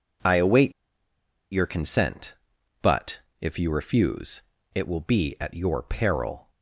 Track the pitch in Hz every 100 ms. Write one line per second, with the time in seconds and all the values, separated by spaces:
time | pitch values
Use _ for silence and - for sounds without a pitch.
0 | _ _ 92 90 92 120 143 - _ _
1 | _ _ _ _ _ 95 87 85 78 -
2 | 78 - - _ _ _ _ _ - 67
3 | - - _ _ 80 - 85 76 - 123
4 | 80 - - - _ _ _ 101 - 82
5 | 76 117 73 - 80 85 90 69 - -
6 | 107 71 57 - _ _